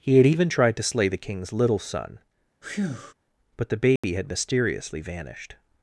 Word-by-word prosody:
He 135 -1 +4
had 130 - +10
even 165 +5 +4
tried 125 -8 +4
to 110 - -5
slay 95 - +2
the 95 -1 -7
King's 95 -3 -9
little 110 -1 +2
son; 85 - -9 1.4
but - - -5
the 110 - -2
baby 125 -5 +2
had 95 +1 -5
mysteriously 120 - -2
vanished. 80 -6 -12
110 Hz, 165 wpm, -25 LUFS, 90-130 Hz, 1.4 s, had